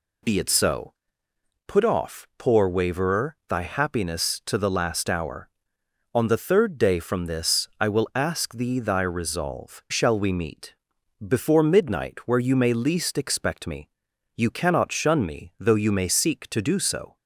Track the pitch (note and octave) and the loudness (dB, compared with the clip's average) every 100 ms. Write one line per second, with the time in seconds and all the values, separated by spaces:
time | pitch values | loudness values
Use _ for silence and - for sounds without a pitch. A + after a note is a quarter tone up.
0 | _ _ - G2 - - F#2+ C2 - _ | _ _ -2 -2 0 2 2 0 -8 _
1 | _ _ _ _ _ _ - G3+ A3 A2 | _ _ _ _ _ _ 0 2 2 0
2 | - - - _ C3+ A2 F#2+ F2+ F2+ E2+ | -2 -12 -20 _ 4 4 4 2 -2 0
3 | F#2 G2 C#3+ - _ F2+ F2 - D3+ A#2 | 0 0 -2 -8 _ -6 -4 -4 -2 -2
4 | F2 E2 - - - A2 G2+ F#2 E2+ D#2+ | -4 -4 -4 -6 -4 -2 0 0 -2 -4
5 | - F2 D#2 C2+ - _ _ _ _ _ | -2 -2 -4 -8 -16 _ _ _ _ _
6 | _ A#2 A2+ A2+ - F#3+ A#3 C3+ G#2 F2 | _ 0 2 0 2 2 2 2 2 2
7 | - F#2+ E2+ D#2+ - - - _ G#2+ G#2 | -2 -4 -2 -4 0 -2 -2 _ 0 0
8 | A2+ B2+ D3+ D#3+ - A#2 B2 B2+ G#2+ F#2+ | -2 -2 -4 -4 -8 -6 -4 -2 -2 0
9 | F#2 F2 E2 E2+ C#2+ A#1+ A#1 - _ - | 0 -2 -4 -4 -6 -8 -14 -20 _ 0
10 | C3 A2 G2+ F2+ D#2 - - _ _ _ | 2 2 0 -2 -4 -10 -20 _ _ _
11 | _ _ G2 A#2+ - D#3 D#3 F#3+ D3+ F2 | _ _ -2 0 4 4 6 4 2 -4
12 | C2 - - B2 B2 C3 B2 A#2 C3 F3 | -4 -10 0 0 2 2 2 2 0 -2
13 | - - - - F#2 - - C#2+ - _ | -2 -4 -4 -4 -4 -4 -10 -10 -14 _
14 | _ _ _ - A2+ - F3 D#3+ G#2 - | _ _ _ -2 -2 2 2 2 0 0
15 | D3+ D#3+ F2 D2 F2 _ G2 A2 G#2+ G2 | 0 2 0 -6 -16 _ 2 4 4 0
16 | F#2 - E3+ - - A2+ G#2 F#3+ - - | 0 0 0 -4 -6 -4 0 0 -2 -4
17 | - _ | -10 _